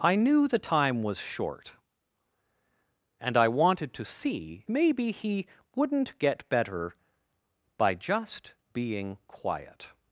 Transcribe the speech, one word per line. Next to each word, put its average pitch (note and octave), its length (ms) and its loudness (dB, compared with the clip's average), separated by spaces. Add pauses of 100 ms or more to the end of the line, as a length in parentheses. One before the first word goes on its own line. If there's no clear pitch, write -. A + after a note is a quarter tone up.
"I F3 120 4
knew C#4+ 320 4
the - 120 0
time C3+ 440 2
was G#2 160 -2
short - 540 -6 (1500)
and A#2+ 160 0
I A#2 100 8
wanted D3+ 460 2
to - 100 -10
see F#2+ 640 -6
maybe B3+ 420 0
he G3+ 360 -4 (280)
wouldn't C#4 440 -2
get C#3+ 320 0
better G2 460 -2 (840)
by G2+ 160 4
just G#3 600 -6 (180)
being G#2 460 -4 (100)
quiet. - 640 -8 (220)